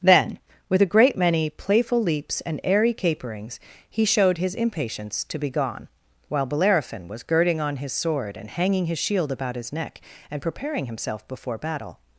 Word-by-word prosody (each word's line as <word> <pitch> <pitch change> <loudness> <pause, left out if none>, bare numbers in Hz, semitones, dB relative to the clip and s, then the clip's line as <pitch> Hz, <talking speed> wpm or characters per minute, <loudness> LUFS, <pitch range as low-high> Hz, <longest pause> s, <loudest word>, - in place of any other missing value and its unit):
Then, 185 0 +7 0.3
with 185 +1 +3
a 200 - +7
great 220 +7 +6
many 165 -4 +3
playful 230 +8 +2
leaps 155 -6 -1
and 160 -3 -5
airy 215 +5 +4
caperings, 120 - -4 0.3
he 220 - 0
showed 200 -5 +4
his 185 +1 -1
impatience 140 - -3
to - - -5
be 145 -1 -3
gone; 135 -4 -3 0.4
while 140 -2 0
Bellerophon 150 - +1
was 110 +6 -10
girding 165 +2 +2
on 145 -1 -2
his 135 -1 -6
sword, 135 -11 -2
and 105 +1 -12
hanging 185 +1 +1
his 165 -1 -2
shield 180 -6 0
about 130 -2 -4
his 120 +3 -7
neck, 160 -1 -6 0.3
and 150 0 -5
preparing 270 - -4
himself 110 -2 -6
before 125 -3 -6
battle. 155 - -6
160 Hz, 175 wpm, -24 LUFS, 130-185 Hz, 0.4 s, Then